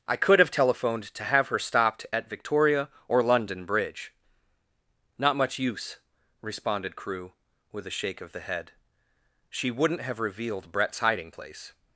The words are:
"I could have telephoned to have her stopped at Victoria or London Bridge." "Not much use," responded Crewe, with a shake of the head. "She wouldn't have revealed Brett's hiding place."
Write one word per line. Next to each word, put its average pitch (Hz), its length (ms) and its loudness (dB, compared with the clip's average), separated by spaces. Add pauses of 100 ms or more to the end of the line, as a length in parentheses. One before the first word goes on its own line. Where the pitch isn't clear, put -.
"I 120 80 0
could 190 240 6
have 180 120 6
telephoned 120 520 2 (100)
to - 100 -10
have 131 260 2
her 113 100 0
stopped - 520 2
at 113 180 -4
Victoria 147 600 0 (180)
or 120 160 4
London 107 420 2
Bridge." 95 480 -2 (1040)
"Not 143 180 2
much 135 240 0
use," 127 400 -4 (440)
responded 104 540 -4
Crewe, 92 360 -8 (400)
with 101 140 -10
a 92 40 -10
shake 95 300 -6
of 87 120 -14
the 90 80 -10
head. 85 320 -8 (800)
"She - 200 -4
wouldn't 151 300 0
have 120 180 -6
revealed 101 540 -6
Brett's 101 260 0
hiding 95 340 0
place." - 420 -16 (220)